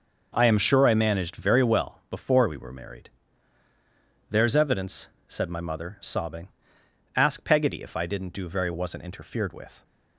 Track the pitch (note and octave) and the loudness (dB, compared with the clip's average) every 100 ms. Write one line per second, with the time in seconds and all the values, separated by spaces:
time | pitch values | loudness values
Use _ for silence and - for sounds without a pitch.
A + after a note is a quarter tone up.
0 | _ _ _ - A#2+ G#2+ - C3+ C3+ A2 | _ _ _ 2 4 6 4 6 6 4
1 | A2 G2+ E2+ - G2 B2 B2 G#2 C#2+ - | 2 0 -2 -2 2 4 4 2 0 -10
2 | _ - - B2+ G#2+ C#2+ B1 C2 A1+ A#1+ | _ -12 2 2 2 -2 -10 -12 -14 -16
3 | - _ _ _ _ _ _ _ _ _ | -20 _ _ _ _ _ _ _ _ _
4 | _ _ _ G#2+ A#2 C#3+ D3+ G2+ F#2+ - | _ _ _ 0 2 2 2 -2 -2 -8
5 | - _ _ - F2+ E2+ E2+ D#2 F2 - | -12 _ _ -6 -4 -4 -6 -6 -8 -8
6 | - G#2 E2 E2 F2 _ _ _ _ _ | -6 -4 -4 -10 -14 _ _ _ _ _
7 | _ - D3 - - D#3 D3 B1 G1+ - | _ -2 0 -2 2 2 2 -4 -8 -6
8 | F2 G2 F#2 G2 F2+ F#2 F2+ E2+ F2+ F2 | -4 -4 -6 -6 -6 -4 -4 -2 -6 -6
9 | F2 - - A2+ G2 - - - _ _ | -10 -12 -8 -4 -4 -6 -16 -18 _ _
10 | _ | _